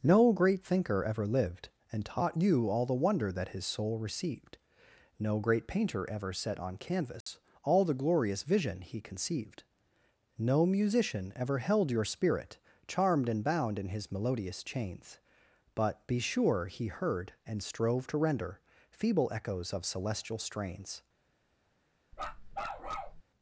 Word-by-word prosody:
"No 220 - +9
great 190 0 +4
Thinker 180 - +1
ever 110 -1 -1
lived 105 -7 0 0.2
and 110 -2 -3
taught 165 +9 -1
you 155 - +5
All 120 +4 +1
the 130 0 +1
wonder 175 - +3
that 90 +1 -4
his 95 - -6
soul 110 +1 -1
received; 110 -2 -5 0.6
No 105 0 0
great 115 +2 +2
Painter 205 0 -1
ever 100 -3 -5
set 105 +3 -3
on 90 +1 -7
canvas 175 - -5 0.3
All 180 +7 +6
the 155 - +2
glorious 135 - +2
vision 145 - +1
he 95 +5 -9
conceived. 105 - -5 0.8
"No 135 +8 +5
Musician 195 - +2
ever 135 +2 -1
held 200 - +3
your 110 -2 +2
spirit 100 -3 0 0.3
Charmed 175 -9 +3
and 110 -2 0
bound 150 -8 +1
in 100 -1 -5
his 105 0 -6
melodious 105 -1 -2
chains; 115 - -7 0.6
But, 105 -1 -1
be 125 - +1
sure, 120 - +2
he 100 +5 -6
heard, 90 -2 -3
and 110 -2 -5
strove 120 +6 0
to 150 - -1
render, 150 -4 0 0.3
Feeble 225 +1 +2
echoes 95 -5 -4
of 95 -3 -4
celestial 105 +4 -3
strains. 95 -3 -6
115 Hz, 140 wpm, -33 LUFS, 100-160 Hz, 0.8 s, No